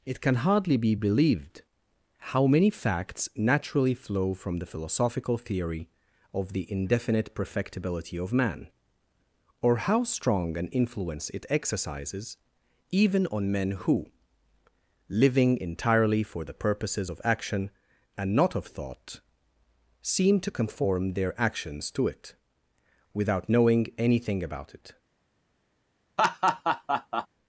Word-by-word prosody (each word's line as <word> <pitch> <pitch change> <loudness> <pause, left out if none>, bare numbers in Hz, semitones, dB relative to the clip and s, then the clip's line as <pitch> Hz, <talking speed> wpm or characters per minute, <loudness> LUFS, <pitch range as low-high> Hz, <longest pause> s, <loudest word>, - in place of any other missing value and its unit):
It 130 -3 -6
can 135 -2 +3
hardly 185 - +3
be 110 -2 +2
believed 105 - +1 0.6
how 130 +1 +1
many 155 +10 +6
facts 100 - -2
naturally 130 +2 +2
flow 95 -6 -3
from 90 -1 -6
the 90 - -7
philosophical 120 +10 -1
theory 90 -8 -5 0.4
of 95 0 -4
the 95 -3 -3
indefinite 110 +3 0
perfectibility 85 -1 -5
of 90 +4 -5
man, 120 - 0 0.9
or 120 0 +5
how 215 - +2
strong 95 - +1
an 85 +1 -4
influence 105 -11 -2
it - - -9
exercises 75 +10 -2 0.5
even 195 -1 +4
on 100 -5 -2
men 100 -1 -1
who, 95 -2 -1 1.0
living 125 +3 +4
entirely 110 +4 +2
for 85 -6 -8
the 70 -1 -12
purposes 105 -2 -2
of 85 - -10
action 105 -3 -1 0.5
and 100 0 -1
not - - +4
of - - -4
thought, - - -12 0.8
seem 195 +1 +4
to 200 - -4
conform 95 - -1
their 95 -1 -2
actions 75 +1 -2
to - - 0
it, - - -7 0.8
without 105 -3 -1
knowing 115 0 +5
anything 115 -5 +1
about 80 - -10
it. - - -20
105 Hz, 120 wpm, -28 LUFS, 95-125 Hz, 1.0 s, many